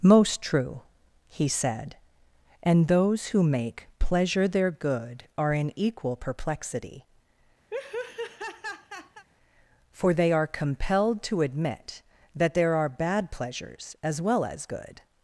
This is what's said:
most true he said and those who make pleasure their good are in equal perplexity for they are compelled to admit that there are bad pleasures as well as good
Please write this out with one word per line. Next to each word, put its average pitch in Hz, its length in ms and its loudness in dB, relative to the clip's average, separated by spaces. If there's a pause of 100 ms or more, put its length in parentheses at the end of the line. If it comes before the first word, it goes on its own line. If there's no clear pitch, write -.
most 208 380 8
true 139 400 -4 (460)
he - 200 -2
said 117 480 -4 (680)
and 170 240 6
those 190 400 2
who 196 160 4
make 127 440 0 (120)
pleasure 185 480 2
their 185 240 0
good 123 540 -4 (120)
are 151 160 0
in 147 220 0
equal 190 400 -2
perplexity - 880 -8 (2750)
for 180 240 0
they 170 160 2
are 156 160 2
compelled 196 760 0
to 180 180 -2
admit 143 600 -4 (340)
that 165 180 0
there 165 220 2
are 156 120 0
bad 170 440 -2
pleasures - 680 -10
as 156 220 -4
well 208 220 0
as - 220 -10
good - 360 -12 (240)